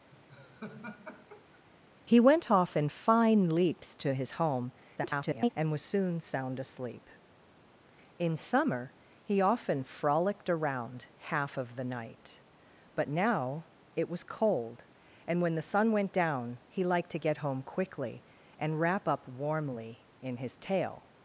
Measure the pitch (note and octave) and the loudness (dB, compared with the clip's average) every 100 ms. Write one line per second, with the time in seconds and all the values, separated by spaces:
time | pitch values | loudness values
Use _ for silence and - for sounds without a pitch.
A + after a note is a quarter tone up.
0 | - - - - - - A3 A3 A3+ - | -20 -20 -20 -20 -20 -16 -14 -14 -16 -16
1 | D#4 - - G#4 - - - - - - | -18 -20 -20 -20 -20 -20 -20 -20 -20 -20
2 | - A#3 A#3+ D#4+ - G3 F3 D#3+ D3 - | 4 6 8 6 4 4 4 0 -2 0
3 | - A3+ A3+ A3 F3 D#3+ F3+ - - - | 2 4 6 6 4 4 2 0 -10 -4
4 | D3 C3 B2+ - E3 C3 B2 - - - | -2 -2 -4 -2 0 0 -4 -10 -16 -8
5 | C#3 C#3+ C#3 - A#3+ - D#3+ D3+ - G3+ | -2 -2 -2 0 0 0 0 -2 -2 0
6 | F#3 E3+ - C3+ C3 C3 C3 - B2 A2+ | 0 -2 -4 -4 -4 -4 -6 -6 -8 -10
7 | - - - - - - - - - - | -18 -20 -20 -20 -20 -20 -20 -20 -20 -20
8 | - - E3+ D#3+ - B3+ D4+ B2+ B2+ - | -20 -2 -2 0 2 2 2 -2 -6 -16
9 | - - - G3 F#3+ A#3+ - D3 B2+ - | -20 -20 0 4 4 2 0 -2 -2 -2
10 | D3+ D3+ F#3 G3+ - E3 D3+ C3 A#2+ B2 | 2 4 2 -2 -2 0 0 -2 -6 -12
11 | - - - D3+ C#3+ - A#2+ A#2+ B2+ B2 | -16 -18 -4 -2 -2 -4 -8 -6 -4 -4
12 | A2+ - - - - - - - - - | -8 -14 -20 -20 -20 -20 -20 -20 -8 -4
13 | C3 D3+ G#3+ F#3+ B2+ D3 - - - - | -2 0 2 0 -2 -6 -10 -20 -8 -4
14 | D#3+ E3+ - - A3 D3 A2+ A#2 - - | -4 -4 -8 0 2 2 -2 -10 -20 -20
15 | - - - F3 E3+ D#3+ - G3+ A3 G#3+ | -20 -14 -2 0 2 0 0 2 4 2
16 | G3 F#3+ E3 C3+ A#2+ B2 - - F3+ F3 | 2 0 0 0 -4 -10 -8 -2 0 0
17 | - E3 D#3 D3 D3 C3 - - F#3 - | 0 -2 -2 0 -2 -4 -4 -6 -6 -4
18 | B2 B2 - - - - D#3 D#3 E3 G3 | -8 -8 -18 -20 -20 -6 -4 0 2 2
19 | - C#3+ - B2+ D3 D#3 D3 A#2+ A2+ A#2+ | 0 -2 -4 -6 -2 -2 -2 -6 -10 -14
20 | - _ C3 A#2+ B2 - - F#3+ A#2+ - | -20 _ -8 -6 -8 -10 -2 -2 -2 -6
21 | - - | -20 -20